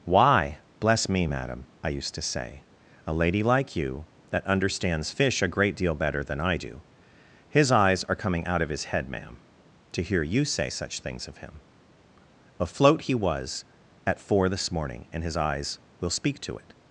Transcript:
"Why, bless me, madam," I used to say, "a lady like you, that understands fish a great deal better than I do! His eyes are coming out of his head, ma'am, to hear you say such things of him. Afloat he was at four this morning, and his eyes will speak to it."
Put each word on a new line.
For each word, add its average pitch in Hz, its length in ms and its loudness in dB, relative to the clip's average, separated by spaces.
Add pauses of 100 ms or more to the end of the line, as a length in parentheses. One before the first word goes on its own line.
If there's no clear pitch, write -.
"Why, 92 560 6 (200)
bless 113 280 2
me, 92 200 2
madam," 65 420 -6 (160)
I 80 60 -2
used 69 260 -6
to - 60 -8
say, 65 440 -8 (400)
"a 82 80 -4
lady 85 300 2
like 127 320 0
you, 71 320 -4 (220)
that - 180 -2
understands 95 640 0
fish 135 320 0
a 92 60 2
great 98 260 2
deal 87 180 0
better 73 300 -2
than 71 160 -6
I 85 180 0
do! 69 260 -10 (680)
His 143 240 4
eyes 95 320 4
are 95 100 0
coming 85 300 -2
out 87 160 0
of 78 80 0
his 73 160 -6
head, 76 240 -4
ma'am, 58 340 -12 (480)
to 95 120 -4
hear 87 200 0
you 107 220 0
say 67 260 -4
such - 320 -8
things 64 260 -10
of 71 120 -16
him. 73 240 -18 (1000)
Afloat 143 420 4
he 135 120 -2
was 78 500 -2 (400)
at 92 160 0
four 95 300 4
this 95 200 -4
morning, 73 400 -6
and 82 120 -6
his 82 140 -4
eyes 73 420 -2 (200)
will 87 120 -2
speak - 300 -4
to 57 180 -10
it." - 160 -20 (160)